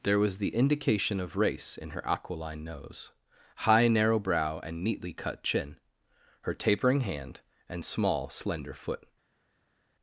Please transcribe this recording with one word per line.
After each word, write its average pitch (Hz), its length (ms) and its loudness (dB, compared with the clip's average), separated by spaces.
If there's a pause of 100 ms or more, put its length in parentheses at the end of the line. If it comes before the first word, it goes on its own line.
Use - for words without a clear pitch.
There 101 160 4
was 101 200 2
the 98 160 -2
indication 123 640 2
of 90 160 -6
race 95 420 0
in 80 140 -10
her 78 160 -6
aquiline 80 560 -4
nose, 78 480 -12 (460)
high 113 300 6
narrow 110 320 4
brow 82 440 0
and 82 200 -6
neatly 92 300 -4
cut - 300 -8
chin, - 340 -2 (640)
her 87 140 -2
tapering 127 460 2
hand 73 400 -6 (280)
and 82 160 -6
small 80 460 0
slender 78 440 -4
foot. - 360 -8 (920)